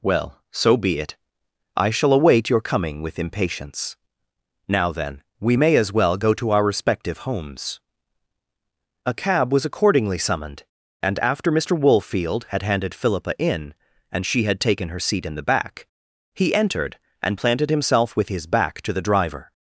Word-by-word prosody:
"Well, - - -1
so - - +4
be - - -1
it. - - -7 0.6
I 105 +2 +3
shall 140 +5 +3
await 135 -5 +6
your 115 - +3
coming 80 -8 -3
with 80 +2 -8
impatience. 85 -5 -4 0.7
Now, 95 -3 +1
then, 70 -2 -7 0.2
we 120 +3 +2
may 150 +5 +5
as 100 -3 +3
well 100 -5 +3
go 110 +2 +3
to 115 -1 -3
our 105 0 +5
respective 100 -1 -1
homes." 80 - -6 1.3
A 125 - 0
cab 135 -6 +1
was 140 0 +3
accordingly 140 - +2
summoned, 75 -4 -3 0.4
and 95 +1 0
after 145 +7 +1
Mister 160 +3 +2
Woolfield 115 - +2
had 100 -2 -4
handed 95 -3 -1
Philippa - - -2
in, 75 -2 -2 0.4
and 90 +2 -3
she 115 +2 +1
had 100 -2 -1
taken 100 -5 +1
her 90 +2 -8
seat 95 -1 -1
in 80 -3 -7
the 75 - -8
back, - - -1 0.5
he 190 +1 +1
entered 210 -2 0 0.3
and 100 +1 -1
planted 125 +8 +1
himself 130 -6 +2
with 105 -2 +1
his 90 -5 -6
back - - 0
to - - -3
the 95 - -3
driver. 90 -9 -1
105 Hz, 170 wpm, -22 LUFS, 85-125 Hz, 1.3 s, await